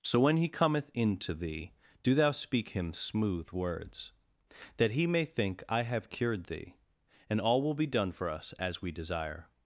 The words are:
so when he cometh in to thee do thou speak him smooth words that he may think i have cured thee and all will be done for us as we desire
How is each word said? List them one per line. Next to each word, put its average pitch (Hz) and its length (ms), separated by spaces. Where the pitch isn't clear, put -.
so - 160
when 147 180
he 165 100
cometh 151 460
in 110 240
to - 160
thee 80 400
do 127 120
thou 147 160
speak - 380
him 87 240
smooth 98 580
words 87 600
that 113 140
he 147 140
may 170 200
think 98 440
i 117 140
have 117 260
cured 110 360
thee - 300
and 107 100
all 117 220
will 147 140
be 151 120
done 110 240
for 87 180
us 76 240
as 92 280
we 90 100
desire 80 560